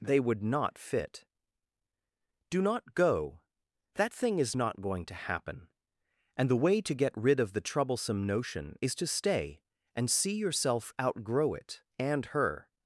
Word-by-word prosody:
They 140 0 +4
would 120 -5 0
not 120 +8 -1
fit. - - -5 1.2
Do 180 +2 +1
not 215 +5 -1
go. 175 - +2 0.5
That 205 +4 +2
thing 225 -8 0
is 130 -3 +1
not 115 -6 -1
going 95 -3 -4
to - - -12
happen; - - -6 0.7
and 130 +1 +2
the 125 - +5
way 190 - +4
to 155 - -2
get 135 -1 +1
rid 130 +6 +4
of 110 -6 +1
the - - -2
troublesome 120 -7 -1
notion 100 -8 -3
is 130 -1 0
to 175 - -2
stay 115 - 0 0.3
and 120 0 0
see 195 +10 +4
yourself 145 - 0
outgrow 125 +3 0
it - - -12 0.2
and 140 -1 0
her." - - -1
130 Hz, 160 wpm, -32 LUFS, 115-165 Hz, 1.2 s, the